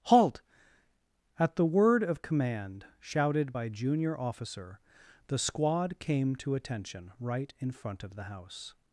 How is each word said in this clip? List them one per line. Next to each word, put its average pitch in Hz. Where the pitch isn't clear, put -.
"Halt!" 226
At 165
the 170
word 214
of 170
command 110
shouted 147
by 120
junior 143
officer 107
the 131
squad 170
came 135
to 139
attention 98
right 120
in 131
front 104
of 95
the 101
house. 92